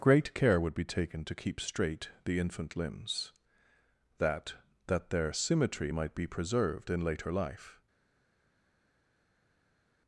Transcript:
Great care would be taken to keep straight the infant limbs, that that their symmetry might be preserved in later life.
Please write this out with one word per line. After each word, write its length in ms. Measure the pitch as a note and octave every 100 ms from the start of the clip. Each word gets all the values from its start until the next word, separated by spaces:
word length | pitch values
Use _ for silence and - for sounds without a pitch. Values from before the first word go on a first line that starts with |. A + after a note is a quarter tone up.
Great 320 | C3+ C#3+ -
care 260 | - C3 F2
would 140 | E2+
be 100 | D#2
taken 400 | E2 - E2 D#2+
to 120 | D#2
keep 240 | F2 G#2 -
straight 480 | - - E2 D#2 - -
the 140 | - F2+
infant 360 | F2+ - D#2+
limbs, 580 | F2 E2 G1+ G#2+ - - _ _ _ _ _ _ _ _ _
that 380 | D#2+ D2+ - - _ _ -
that 240 | F2 -
their 200 | F2 D#2
symmetry 600 | - - E3 C3 - D2
might 260 | D#2+ D#2+
be 100 | -
preserved 640 | F2 - F2 A#2+ F#2 D2+ -
in 120 | F2
later 320 | E2 D2+ E2+
life. 480 | F2+ D#2+ - - - _ _ _ _ _ _ _ _ _ _ _ _ _ _ _ _ _ _ _ _ _ _